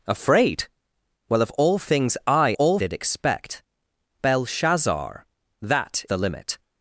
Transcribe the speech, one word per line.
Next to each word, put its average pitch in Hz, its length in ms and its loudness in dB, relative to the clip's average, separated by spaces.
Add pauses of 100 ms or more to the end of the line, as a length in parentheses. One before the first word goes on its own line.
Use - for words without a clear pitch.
Afraid! - 580 2 (640)
Well 113 120 2
of 110 100 0
all 170 260 2
things 135 400 0 (100)
I 139 260 4
all 170 260 2
did 95 180 -2
expect, - 720 -6 (580)
Belshazzar, 131 1040 -2 (340)
that 117 460 -2
the 95 120 -2
limit." 90 400 -4 (220)